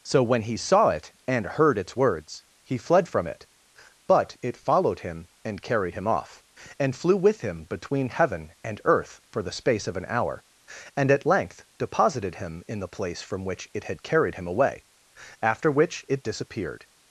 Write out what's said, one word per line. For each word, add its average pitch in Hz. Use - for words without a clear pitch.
So, 135
when 117
he 110
saw 185
it 80
and 123
heard 139
its 92
words, 104
he 127
fled 175
from 92
it; -
but 151
it 120
followed 143
him 85
and 101
carried 95
him 95
off, -
and 135
flew 185
with 202
him 85
between 123
heaven 87
and 107
earth -
for 113
the 90
space 117
of 92
an 90
hour, 90
and 139
at 139
length 147
deposited 123
him 85
in 110
the 92
place 90
from 95
which 92
it 104
had -
carried 127
him 90
away; 104
after 113
which 151
it 135
disappeared. 92